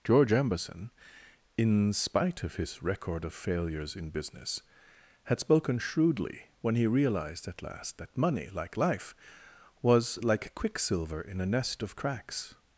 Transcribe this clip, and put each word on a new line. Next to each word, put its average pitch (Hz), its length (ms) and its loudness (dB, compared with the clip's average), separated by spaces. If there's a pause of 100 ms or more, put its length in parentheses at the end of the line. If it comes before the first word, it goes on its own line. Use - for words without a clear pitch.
George 147 280 6
Amberson, 107 580 0 (680)
in 104 360 4
spite - 500 0
of 80 120 -6
his - 260 -4
record 85 420 -2
of 80 100 -6
failures 82 640 -2
in 82 140 -8
business, - 540 -6 (640)
had - 140 0
spoken 156 380 2
shrewdly 156 720 0 (140)
when 113 140 0
he 117 120 4
realized 107 600 0
at 92 140 -10
last - 380 -10
that - 180 -10
money, 131 320 0
like 90 300 -6
life, 135 360 -2 (680)
was 120 420 4
"like 110 320 0
quicksilver 82 680 -2
in 92 200 -6
a 92 40 0
nest 117 380 -2
of - 140 -8
cracks." - 580 -8 (240)